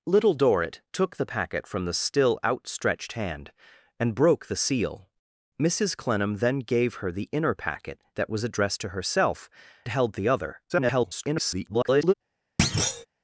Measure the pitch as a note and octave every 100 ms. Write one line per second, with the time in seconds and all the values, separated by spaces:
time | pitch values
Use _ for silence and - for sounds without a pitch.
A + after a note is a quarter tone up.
0 | - G3+ A3 C#3+ C3+ F#2+ E2 - _ -
1 | F#3 - C#3+ A2+ F2+ - - G2 F2+ E2+
2 | - C#3 B2+ A2 A2 B2+ - - A2 E2+
3 | - A#2+ F#2+ D2 C#2 _ - - _ _
4 | A#2+ G#2+ D#3+ D3+ - F#2+ - C3 E2 C#2+
5 | - _ _ _ _ - D#3 - G3+ -
6 | - G#2 G2+ G2+ A#2+ C3+ A#2 A#2+ B2 -
7 | F#2+ F2+ A2 D3+ D#3+ G#2 - C#2+ - C2+
8 | _ - - G#2+ A#2 - G2+ - G2+ F#2+
9 | - F#3+ D3+ - - - - _ - C#3
10 | A#2+ G2+ G2+ B2+ D#2 - _ F3 B2 B2+
11 | A#2 - - D#3 - F#2 - G#2+ B2 C#3
12 | E3 G3 _ _ _ - - - - -
13 | - _